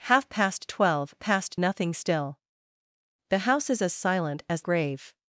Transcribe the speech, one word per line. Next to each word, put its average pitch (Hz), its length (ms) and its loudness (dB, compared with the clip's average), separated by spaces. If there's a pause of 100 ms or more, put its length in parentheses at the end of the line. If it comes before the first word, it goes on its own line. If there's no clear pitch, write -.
Half 262 240 4
past - 380 -2
twelve 156 520 2
past - 400 -2
nothing 175 340 0
still. 147 460 -2 (880)
The 190 100 2
house 254 300 0
is 254 120 0
as 180 120 0
silent 170 560 -2
as 170 120 -2
grave. 151 560 -2 (200)